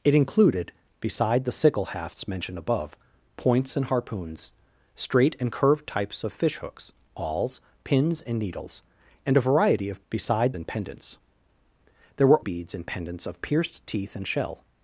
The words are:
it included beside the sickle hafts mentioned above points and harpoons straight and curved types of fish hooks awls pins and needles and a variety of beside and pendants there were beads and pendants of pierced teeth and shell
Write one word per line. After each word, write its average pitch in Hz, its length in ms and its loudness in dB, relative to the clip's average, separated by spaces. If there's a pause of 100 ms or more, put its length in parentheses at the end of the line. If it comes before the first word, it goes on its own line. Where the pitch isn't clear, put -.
it 143 120 4
included 143 560 4 (280)
beside 120 460 2
the 127 60 0
sickle 113 340 2
hafts - 420 -8
mentioned 92 300 -6
above 82 400 -4 (400)
points 131 400 2
and 135 80 0
harpoons 95 640 -6 (440)
straight 131 440 4
and 120 120 -2
curved 147 340 2
types - 380 -6
of 107 100 -6
fish - 240 -2
hooks - 340 -12 (240)
awls 87 460 -4 (220)
pins 147 380 2
and 117 180 -4
needles 87 420 -8 (440)
and 135 120 4
a 123 100 4
variety 139 420 2
of 95 200 -10
beside 113 460 2
and 82 140 -6
pendants - 500 -8 (1000)
there 139 100 6
were 127 120 8
beads 87 340 -6
and 90 140 -8
pendants 87 400 -6
of 90 140 -10
pierced - 440 -4
teeth 98 300 -4
and 98 120 -6
shell - 380 -6 (180)